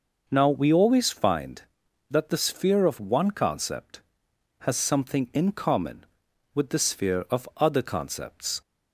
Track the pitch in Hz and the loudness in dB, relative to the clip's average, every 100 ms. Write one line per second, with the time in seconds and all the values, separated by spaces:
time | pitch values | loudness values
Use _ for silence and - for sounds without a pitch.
0 | _ _ _ 135 143 135 147 165 214 254 | _ _ _ 4 4 4 4 6 6 4
1 | - - 101 82 65 64 - _ _ _ | 0 0 0 0 -4 -16 -20 _ _ _
2 | _ 151 156 165 - - 185 202 180 113 | _ -2 -2 -4 -4 -2 0 2 2 0
3 | 98 123 196 - 98 73 - 62 _ - | -2 0 0 0 -2 -2 -6 -8 _ -20
4 | _ _ _ _ _ _ - 123 - 143 | _ _ _ _ _ _ -4 -2 0 -2
5 | 131 143 127 139 185 - - 120 78 57 | 0 -4 -2 0 -2 -2 -2 -2 -2 -10
6 | _ _ _ _ _ 143 139 - - - | _ _ _ _ _ -4 -2 -2 -2 -2
7 | 98 92 90 123 - - 156 139 - 87 | -2 -2 -2 -4 -6 0 0 0 -2 -6
8 | 71 - - _ - - _ _ _ | -6 -10 -12 _ -10 -10 _ _ _